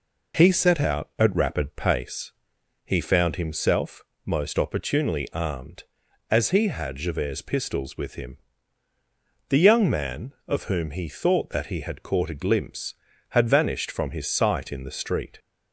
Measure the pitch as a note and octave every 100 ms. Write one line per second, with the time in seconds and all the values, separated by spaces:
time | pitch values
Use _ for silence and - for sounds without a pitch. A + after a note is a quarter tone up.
0 | _ _ _ - F#3 F3+ F3+ E3+ F#2 D2
1 | - - A2 D#2 C#2 - C#2+ - F#2+ C2
2 | A#1+ - - _ _ _ _ _ _ F2
3 | - F2+ F2 D#2+ D#2+ D#2 - F2+ C#3 -
4 | _ _ - D#2+ D2 - D2 G2 - C#3+
5 | C#3 D#2 C#2 E2+ E2 C2+ C#2 F2 - _
6 | _ _ _ A2+ A2+ G3 G#3+ E2+ C#2 C2+
7 | E2+ E2 C#2+ C#2 - C#3 - E2 C2+ -
8 | C#2+ - B1+ C2+ _ _ _ _ _ _
9 | _ _ _ _ _ C#3 F#3 A#3 F#3+ E2
10 | C2+ C2 B2 _ - C#3+ - F#2 D#2 D2
11 | E2 - F3 F#3 - D2 - F2 D2+ D2+
12 | - F#2 D#2+ D2 F#2 A2 C#2 - - -
13 | _ _ _ A#2+ A#2+ C#3 D#3 C2 - -
14 | D2 D2+ C#2+ - G#2+ E2 - C2+ C2 -
15 | - E2+ A#1+ - _ _ _